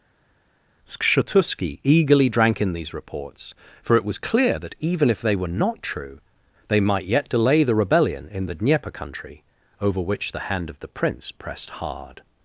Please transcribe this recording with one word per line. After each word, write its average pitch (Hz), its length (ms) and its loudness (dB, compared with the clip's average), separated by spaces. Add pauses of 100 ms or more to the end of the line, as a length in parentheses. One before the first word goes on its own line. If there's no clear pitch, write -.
(840)
Skshetuski - 1000 0
eagerly 143 440 6
drank 113 320 4
in 98 120 0
these 85 200 -6
reports, - 640 -10 (300)
for 117 120 4
it 104 80 2
was 101 140 -2
clear 233 400 0
that 82 220 -10
even 151 320 0
if - 100 -4
they 107 140 0
were 90 100 -2
not 87 380 -2
true, 69 340 -10 (480)
they 107 140 4
might 98 260 2
yet 117 240 0
delay 127 320 4
the 120 140 2
rebellion 98 560 2
in 95 140 -2
the 87 100 -6
Dnieper 113 340 0
country, 69 540 -12 (360)
over 98 200 2
which 92 320 -2
the - 160 -10
hand 90 240 -4
of - 80 -16
the - 100 -12
prince - 440 -4
pressed - 360 -12
hard. 67 540 -10 (220)